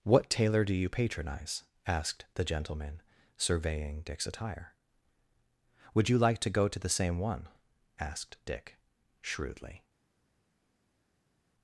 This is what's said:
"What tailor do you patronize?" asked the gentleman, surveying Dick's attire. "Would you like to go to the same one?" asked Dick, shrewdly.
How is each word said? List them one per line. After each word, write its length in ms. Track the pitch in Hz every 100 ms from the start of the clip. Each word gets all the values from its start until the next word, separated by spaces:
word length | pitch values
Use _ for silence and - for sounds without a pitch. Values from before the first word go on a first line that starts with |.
"What 260 | 104 127 -
tailor 340 | - 107 110
do 100 | 101
you 160 | 92 90
patronize?" 720 | - 117 - 73 69 78 - _ _
asked 400 | - 80 78 - -
the 100 | -
gentleman, 580 | 87 78 76 78 73 78 _ _ _ _
surveying 640 | - 87 80 78 73 76
Dick's 260 | 78 73 -
attire. 460 | - 110 87 - _ _ _ _ _ _ _ _ _ _ _ -
"Would 160 | 110 110
you 80 | 123
like 220 | 117 113
to 100 | 110
go 180 | 101 101
to 120 | -
the 100 | 90
same 300 | - 90 87
one?" 280 | 107 78 - _ _ _ _ -
asked 380 | 73 73 - -
Dick, 320 | - 65 - _ _ _ _ _
shrewdly. 640 | - - 69 - 64 80 _ _ _ _ _ _ _ _ _ _ _ _ _ _ _ _ _ _